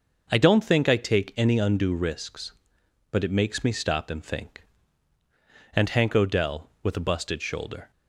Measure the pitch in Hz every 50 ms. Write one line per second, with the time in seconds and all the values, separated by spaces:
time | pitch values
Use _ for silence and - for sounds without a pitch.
0 | _ _ _ _ _ _ - 117 127 165 208 220 214 - 175 156 139 - 127 113
1 | - - 113 101 98 - _ - 117 117 117 113 104 101 104 98 101 92 87 85
2 | 87 85 76 - - - - - - - _ _ _ _ _ _ _ _ _ _
3 | _ _ - 101 92 90 95 98 104 107 - - - 123 110 - - - 78 78
4 | - - 82 80 - - - - 71 - _ - _ _ _ _ _ _ _ _
5 | _ _ _ _ _ _ _ _ _ _ _ - - _ - 110 107 - - 123
6 | 117 110 - 110 101 98 101 92 82 73 71 78 - _ _ _ _ 104 - -
7 | 85 92 87 85 - - 82 76 - - - 76 73 - - - - _ _ _
8 | _